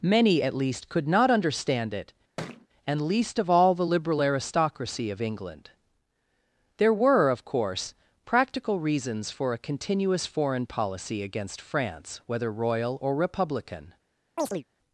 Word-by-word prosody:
Many, 205 -3 +6
at 130 0 -1
least, 130 -2 -3
could 170 -4 -1
not 205 +10 +6
understand 140 - +1
it, 100 -4 -8 0.7
and 145 +1 -1
least 210 +9 0
of 210 - 0
all 180 +1 +7
the 180 0 -1
liberal 165 -3 +1
aristocracy 135 - 0
of 100 +3 -7
England. 100 -9 -7 1.1
There 220 +1 +6
were, 255 +5 +5
of - - -1
course, - - -3 0.3
practical 240 -5 +1
reasons 130 -9 -2
for 130 -4 -3
a 115 - -8
continuous 185 +4 -1
foreign 135 -5 -2
policy 100 +1 -5
against 100 -1 -7
France, - - -5
whether 120 -1 -3
royal 115 +3 -2
or 135 +1 -1
republican. 140 - -3
140 Hz, 135 wpm, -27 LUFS, 115-180 Hz, 1.1 s, all